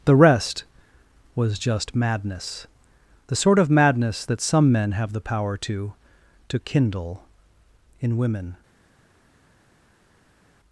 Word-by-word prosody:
"The 145 -3 +7
rest... 140 - +6 0.7
was 115 -5 -1
just 105 -1 -3
madness, 110 -6 -4 0.6
the - - -4
sort 200 +1 +5
of 180 -6 +3
madness 140 -8 +3
that 120 - -4
some 155 -4 +4
men 105 -3 +1
have 110 +1 -5
the 110 - -6
power 105 -3 -4
to 100 +1 -7 0.6
to - - -3
kindle 100 - -2 0.8
in 115 -2 -2
women. 105 -7 -4
115 Hz, 110 wpm, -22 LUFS, 100-130 Hz, 0.8 s, The